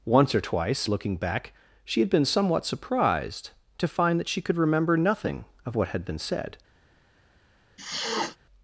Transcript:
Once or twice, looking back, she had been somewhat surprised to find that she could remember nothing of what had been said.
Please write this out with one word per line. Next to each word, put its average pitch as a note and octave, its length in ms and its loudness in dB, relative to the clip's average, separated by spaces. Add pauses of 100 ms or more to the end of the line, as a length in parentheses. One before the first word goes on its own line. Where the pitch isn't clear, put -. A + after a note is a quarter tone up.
Once C3 280 6
or G#2 80 4
twice, F2+ 480 -2
looking G2+ 300 -2
back, F#2 360 -4 (300)
she - 160 -2
had G#3+ 100 2
been D#3 160 4
somewhat F3+ 400 0
surprised A2+ 840 -2 (260)
to F3 100 0
find E3+ 320 2
that E3+ 100 -4
she - 120 -4
could F3 160 -2
remember E3 400 2
nothing D#3+ 480 -2 (200)
of A#2+ 120 -4
what G#2 140 2
had F2+ 160 -6
been D#2+ 140 -6
said. - 380 -6 (2000)